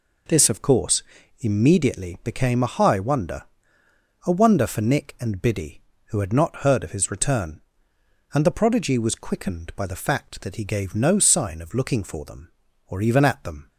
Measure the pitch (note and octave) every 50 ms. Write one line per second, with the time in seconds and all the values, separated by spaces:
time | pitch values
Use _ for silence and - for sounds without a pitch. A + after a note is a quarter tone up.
0 | _ _ _ _ _ - E3 D3+ - - G#2+ - - - C3 G#2 D#2 - - -
1 | - - - - _ _ _ _ - G#2+ G#2 G#2 A2+ C#3 F3+ F#3+ C#3 A#2 - -
2 | F#2 F2 F2 - - A#2+ - - C3 B2+ A#2+ B2 B2 A#2+ - - G#3+ F3+ A#2 F#2+
3 | F#2+ A#2+ D3 C3 F2+ D#2+ C2 B1+ - _ _ _ _ _ _ _ _ _ _ _
4 | _ _ _ _ - F3+ F3+ F3 A3 A3+ G#3+ D3 A2 - - - G#2 A2+ C3+ D3+
5 | - - - _ B2 A2+ G#2 F2+ - A#2+ G#2+ F#2+ D#2+ D2 - - _ _ _ _
6 | _ _ - G2+ G2+ F#2 A2+ C3+ E3 - - - - C#3 C3+ A2+ - - - G#2
7 | - - G#2 G2 - C#3+ C#3 A#2 F2+ D#2 D#2 - _ _ _ _ _ _ _ _
8 | _ _ _ _ _ _ - C#3+ D3+ F3 - - G#3 A#3 A3+ A#3+ D#3+ - C3 A#2+
9 | A2 A2+ - - - - - - - G2+ F2 E2 E2 - - - G2+ F2+ F2+ -
10 | - - C#3+ A#2+ _ _ - - - G2+ - - G#2+ F#2+ G#2+ G2+ G2 F2+ F#2+ G#2+
11 | B2 D#3 G3 G3+ - - - F3+ B2 F2+ D#2+ D#2+ E2 D#2+ - A#2+ C3 - C#3+ A2
12 | F2+ - - D#2 D2 - A#1 C2+ - _ _ _ _ _ _ _ _ _ G2+ F#2+
13 | G#2+ A#2 A2+ C#3 C#3+ C3+ - - _ F2+ D#2 D2 C#2+ _ _